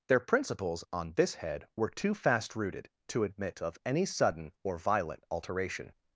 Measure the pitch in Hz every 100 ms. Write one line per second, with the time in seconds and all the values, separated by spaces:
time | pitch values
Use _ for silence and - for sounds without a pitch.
0 | _ 127 - 254 285 - 92 85 - 87
1 | 85 82 185 - 82 71 - - 110 -
2 | 196 208 143 117 - 113 101 69 - _
3 | - 127 101 101 98 - 82 - 123 143
4 | 196 - 113 80 78 _ 98 85 98 104
5 | 80 64 _ 85 - 92 95 - - _
6 | _